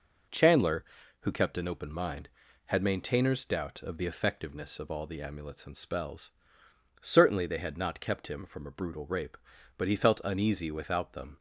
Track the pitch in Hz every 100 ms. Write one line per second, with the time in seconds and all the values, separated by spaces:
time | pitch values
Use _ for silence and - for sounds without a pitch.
0 | _ _ _ - 160 160 87 80 - -
1 | - _ - - 95 - 87 85 73 80
2 | 87 71 - _ _ _ - 95 98 95
3 | - 123 131 131 - 85 73 - - 85
4 | 87 - 104 - 76 71 73 - 78 78
5 | 76 80 71 73 73 69 - 71 - 87
6 | 76 - - _ _ _ - _ _ _
7 | - - 175 101 87 82 85 78 90 -
8 | - 104 - 73 76 - 73 - 87 78
9 | 73 90 71 - - - - - 95 101
10 | 117 110 98 95 107 92 80 78 78 87
11 | 90 - 69 67